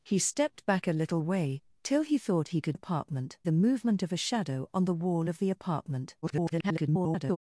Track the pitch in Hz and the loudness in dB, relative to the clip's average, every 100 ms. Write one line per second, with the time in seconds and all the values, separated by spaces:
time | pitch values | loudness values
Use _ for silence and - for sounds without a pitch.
0 | - 196 - - 294 - - 190 - 156 | 0 0 0 0 -2 -2 0 0 2 0
1 | 160 170 156 190 143 135 _ _ - 277 | 0 0 0 0 0 -4 _ _ 0 0
2 | 302 294 - 175 151 165 160 143 - - | 2 0 2 0 2 -2 -2 -6 -4 -4
3 | - 135 135 - 175 160 220 262 233 196 | -2 -6 -6 -6 0 4 4 2 0 0
4 | 180 170 - 233 160 131 - 185 180 170 | 0 -4 -2 -2 -2 -4 -4 0 0 2
5 | 180 170 165 170 190 190 185 156 - 131 | 0 0 0 0 -2 -2 -2 -4 -2 -6
6 | 131 - 160 151 165 165 196 165 147 165 | -6 -8 -4 0 0 0 0 0 2 2
7 | 175 160 135 - _ | 2 0 -2 -4 _